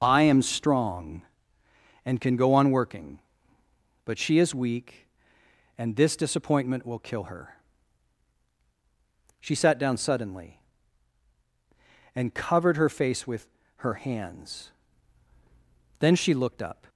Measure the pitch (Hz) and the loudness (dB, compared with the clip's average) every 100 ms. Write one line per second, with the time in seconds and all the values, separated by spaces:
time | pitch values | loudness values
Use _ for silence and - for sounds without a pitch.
0 | 127 139 151 135 123 - 151 131 110 87 | 4 6 6 4 2 -2 0 0 -2 -6
1 | 80 85 _ _ _ _ _ _ _ _ | -12 -16 _ _ _ _ _ _ _ _
2 | - 127 131 123 131 135 139 131 117 - | -6 -2 0 2 4 6 4 2 -2 -8
3 | 76 73 _ _ _ _ _ _ _ _ | -16 -20 _ _ _ _ _ _ _ _
4 | - 113 - 160 170 135 123 120 - - | -10 -6 2 2 2 0 -4 -4 -10 -20
5 | _ _ _ _ _ _ _ - 117 107 | _ _ _ _ _ _ _ -8 -6 2
6 | 156 - 151 160 - 147 127 127 123 117 | 2 2 -4 -4 0 0 0 -6 -6 -12
7 | - 117 92 87 - - _ _ _ _ | -8 -8 -8 -14 -18 -20 _ _ _ _
8 | _ _ _ _ _ _ _ _ _ _ | _ _ _ _ _ _ _ _ _ _
9 | _ _ _ _ - 151 165 131 139 120 | _ _ _ _ -6 2 2 2 -2 -2
10 | - 127 104 95 82 _ _ _ _ _ | -2 -4 -4 -12 -18 _ _ _ _ _
11 | _ _ _ _ _ _ _ _ _ _ | _ _ _ _ _ _ _ _ _ _
12 | _ 127 120 - - 170 175 156 156 - | _ -6 -6 -6 0 2 2 2 0 0
13 | 131 123 - 113 - _ _ _ 123 - | -2 -2 -6 -10 -12 _ _ _ -6 -6
14 | 135 117 92 85 - - - _ _ _ | -6 -6 -8 -12 -16 -18 -18 _ _ _
15 | _ _ _ _ _ _ _ _ _ _ | _ _ _ _ _ _ _ _ _ _
16 | 151 180 - 139 123 - 85 - - | 4 4 2 0 -2 -6 -12 -12 -20